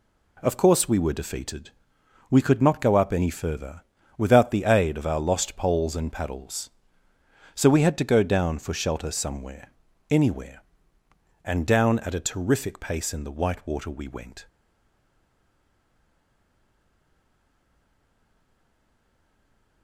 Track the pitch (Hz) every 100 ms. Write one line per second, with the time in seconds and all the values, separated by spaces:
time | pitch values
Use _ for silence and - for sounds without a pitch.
0 | _ _ _ - - - 185 170 - 107
1 | 80 71 73 65 - 73 76 _ _ _
2 | _ _ _ 131 - 120 139 156 120 101
3 | 95 90 87 - 85 76 67 87 _ _
4 | _ - 107 123 117 107 107 110 82 73
5 | 80 78 78 92 - - 92 85 80 82
6 | 80 - 73 65 65 - - _ _ _
7 | _ _ _ _ - - 139 151 160 -
8 | - 117 90 95 87 78 - 82 90 80
9 | 78 - 76 69 65 67 - _ _ _
10 | _ 151 139 69 65 65 _ _ _ _
11 | _ _ _ _ - 90 80 113 113 117
12 | 90 85 - 98 90 135 98 - - 82
13 | - 78 71 73 90 85 - 73 80 69
14 | 69 64 60 - - _ _ _ _ _
15 | _ _ _ _ _ _ _ _ _ _
16 | _ _ _ _ _ _ _ _ _ _
17 | _ _ _ _ _ _ _ _ _ _
18 | _ _ _ _ _ _ _ _ _ _
19 | _ _ _ _ _ _ _ _